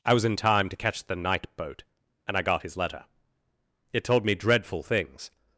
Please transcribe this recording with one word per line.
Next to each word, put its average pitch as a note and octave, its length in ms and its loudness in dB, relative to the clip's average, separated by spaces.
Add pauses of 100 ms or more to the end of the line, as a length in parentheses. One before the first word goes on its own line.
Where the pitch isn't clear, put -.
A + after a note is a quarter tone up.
I A#2 80 4
was A2+ 120 4
in G#2+ 100 2
time G2+ 340 2
to - 60 -8
catch - 300 -6
the F#2 100 -4
night F2+ 400 -2
boat, D2+ 280 -10 (440)
and G2 100 -4
I F#2 40 2
got F2 220 0
his E2 160 -12
letter F2 280 -4 (880)
it A#2 100 -2
told A#2+ 220 2
me G#2 100 2
dreadful G2 480 0
things. D#2+ 480 -4 (260)